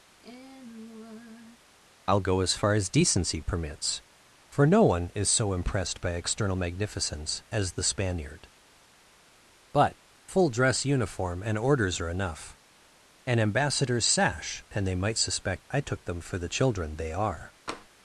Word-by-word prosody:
"I'll 100 +2 +4
go 95 0 +1
as 90 - +3
far 105 -1 +2
as 105 -3 +1
decency 100 - +3
permits, 85 -3 -4 0.5
for 145 0 +4
no 210 +7 +7
one 85 - +3
is 100 -1 +1
so 105 -5 +4
impressed 90 -2 -3
by 90 - -3
external 90 +3 -2
magnificence 85 -4 -3
as 100 -5 -2
the 95 - -6
Spaniard. 90 -5 -2 1.2
But - - +4 0.3
full 185 -3 +3
dress 130 +2 +2
uniform 95 -9 -2
and 110 -1 -2
orders 105 -8 +2
are 85 - -4
enough; 90 -2 -6 0.7
an 120 -3 +2
ambassador's 120 +1 +2
sash - - +2
and 100 - -3
they 95 -1 -2
might 105 +5 -2
suspect - - 0
I - - +1
took - - -6
them 90 -1 -7
for 85 +4 -8
the 85 -2 -7
children 90 - -1
they 80 0 -7
are. 105 +2 -4
95 Hz, 140 wpm, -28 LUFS, 90-115 Hz, 1.2 s, no